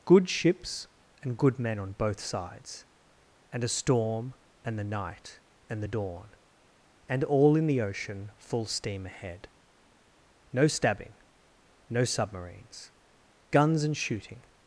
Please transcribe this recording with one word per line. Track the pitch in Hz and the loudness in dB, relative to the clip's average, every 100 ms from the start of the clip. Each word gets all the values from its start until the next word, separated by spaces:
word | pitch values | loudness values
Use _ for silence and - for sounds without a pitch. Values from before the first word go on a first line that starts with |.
Good | - 185 180 | 10 8 8
ships | - 165 185 - - - _ _ _ | 2 2 2 -6 -12 -14 _ _ _
and | 131 117 | -8 2
good | 143 120 | 2 2
men | 117 104 | -4 -4
on | 98 | -6
both | 98 107 101 | -2 -2 -2
sides, | - 104 87 - - - - _ _ _ _ _ _ | -6 -6 -8 -14 -18 -18 -20 _ _ _ _ _ _
and | 127 | -4
a | 120 | -2
storm | - - 123 110 113 127 - _ _ | 0 2 2 2 -2 -6 -12 _ _
and | 120 110 | -8 -6
the | |
night | 101 104 90 95 - - _ _ - | -4 -4 -6 -10 -18 -20 _ _ -10
and | 110 | -8
the | |
dawn | 104 113 98 87 101 - _ _ _ _ _ _ - | -4 -4 -6 -10 -16 -20 _ _ _ _ _ _ -6
and | 127 | -2
all | 156 135 147 156 | 2 6 6 6
in | 160 | 4
the | 131 | 2
ocean | 101 98 - 98 101 - | 0 -4 -10 -10 -12 -16
full | - 120 | -4 -4
steam | 110 - 107 98 95 | -2 -6 -6 -8 -10
ahead! | - 95 87 - _ _ _ _ _ _ _ _ _ - | -12 -14 -14 -18 _ _ _ _ _ _ _ _ _ -6
No | 127 151 | 2 2
stabbing! | - 120 104 - - - _ _ _ _ _ - | 4 0 0 -8 -20 -20 _ _ _ _ _ -4
No | 117 | 0
submarines! | 123 - 101 92 90 95 - - - _ _ _ _ _ _ | 2 0 -2 -4 -12 -16 -20 -20 -20 _ _ _ _ _ _
Guns | 143 151 160 | 4 4 2
and | 151 147 | 0 -2
shooting! | - 110 - 123 - _ | -4 -6 -8 -20 -20 _